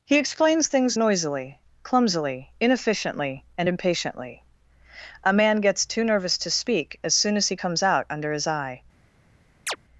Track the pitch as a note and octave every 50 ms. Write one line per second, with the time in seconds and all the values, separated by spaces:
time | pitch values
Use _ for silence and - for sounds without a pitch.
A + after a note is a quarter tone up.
0 | _ - C#4 D4 C4+ - - - D#4+ D#4+ D#4+ E4 C#4+ - - C4 B3+ B3 A3 A3
1 | A3+ A3 G3+ F3+ E3 D3 C#3+ C3+ C3 C3 C#3 _ _ _ _ _ _ - - B3+
2 | B3 G#3+ F3 E3 D3+ C#3 C3 B2+ C3+ - - - A3 A#3+ C4 - - A#3 G3+ -
3 | - D#3 - - D3 C#3 C3+ C3+ _ _ - - E3+ F3+ F3+ F3 - F3+ E3+ -
4 | - D#3 - - B2+ B2 A#2+ - _ _ _ _ _ _ _ _ _ _ - -
5 | - - - - - F#3+ G3 G#3 G#3+ G#3+ G#3+ G#3+ G3+ G3+ F#3+ - - - - A3+
6 | A3+ A3+ G#3+ G3+ F3+ F3 - - - E3+ - - - - A#3 F3 C#3 _ - _
7 | - E3 D#3+ - - G#3 G#3 G#3 G3 - F#3+ F3+ - F3+ E3+ D#3+ F#3+ G3 F3 C#3
8 | - _ D3+ D3+ D3+ D3+ D3+ D3 C#3+ E3 D#3 D3+ C#3 C3 B2+ B2+ _ - _ _
9 | _ _ _ _ _ _ _ _ _ _ _ _ _ - - _ _ _ _